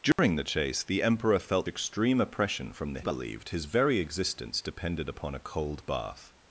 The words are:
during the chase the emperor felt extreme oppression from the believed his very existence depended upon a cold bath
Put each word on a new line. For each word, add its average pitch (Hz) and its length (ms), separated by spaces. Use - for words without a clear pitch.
during 135 320
the 71 80
chase 69 400
the 95 200
emperor 110 360
felt 90 300
extreme 120 540
oppression 98 520
from 73 200
the 67 80
believed 62 500
his 82 160
very 120 340
existence 85 640
depended 80 460
upon 71 260
a 67 60
cold 76 460
bath 57 480